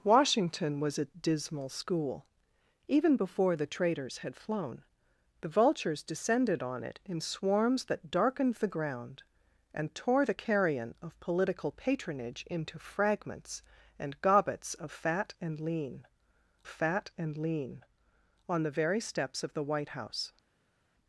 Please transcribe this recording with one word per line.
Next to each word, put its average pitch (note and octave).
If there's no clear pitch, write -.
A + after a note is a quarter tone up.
Washington F#3+
was D3
a D3+
dismal D3
school. C#3+
Even D4
before F#3
the D3
traitors D3+
had C3+
flown, E3
the E3+
vultures G#3
descended G#3
on B2+
it B2
in E3+
swarms G#3+
that -
darkened B3
the A3
ground, C3+
and D3+
tore C4+
the -
carrion D#3+
of E3
political F3+
patronage C#3+
into D#3+
fragments -
and C#3+
gobbets F#3+
of D#3
fat E3+
and D#3+
lean D3+
fat E3
and D#3
lean, D3+
on E3
the D3+
very E3+
steps -
of D#3
the D3+
White D3
House. -